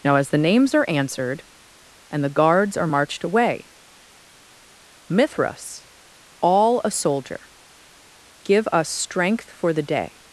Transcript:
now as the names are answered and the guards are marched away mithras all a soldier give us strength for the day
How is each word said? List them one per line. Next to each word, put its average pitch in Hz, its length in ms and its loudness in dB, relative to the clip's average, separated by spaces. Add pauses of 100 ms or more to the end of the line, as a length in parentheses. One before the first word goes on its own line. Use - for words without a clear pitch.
now 143 120 4
as 139 140 0
the 147 80 0
names 214 360 2
are 302 160 2
answered 135 540 -4 (640)
and 147 140 -4
the 139 60 -2
guards 165 460 2
are 170 120 -2
marched 147 380 -2
away 185 460 -2 (1400)
mithras - 800 -2 (540)
all 208 440 4
a 214 60 -2
soldier - 640 -4 (920)
give 214 280 2
us 165 180 0
strength - 640 -4
for 170 220 -2
the 151 100 -2
day 139 380 -6 (120)